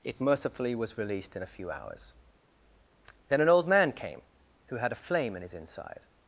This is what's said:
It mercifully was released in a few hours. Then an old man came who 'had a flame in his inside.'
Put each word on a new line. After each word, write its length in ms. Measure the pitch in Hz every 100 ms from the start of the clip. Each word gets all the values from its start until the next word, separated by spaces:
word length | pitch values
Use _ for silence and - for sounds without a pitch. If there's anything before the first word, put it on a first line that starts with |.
It 160 | 123 -
mercifully 540 | 135 143 131 - 123
was 240 | 117 113 -
released 380 | 104 101 95
in 80 | 92
a 40 | 92
few 220 | - 90
hours. 440 | 76 52 50 - - _ _ _ _ _ _ _ _ - - _
Then 120 | 139
an 80 | 156
old 180 | 175 170
man 260 | 196 165
came 300 | - 90 67 _ _ _ _ _
who 100 | 127
'had 160 | 117
a 100 | 113
flame 320 | - 175 123
in 80 | 92
his 120 | 90
inside.' 520 | 87 80 - - - - _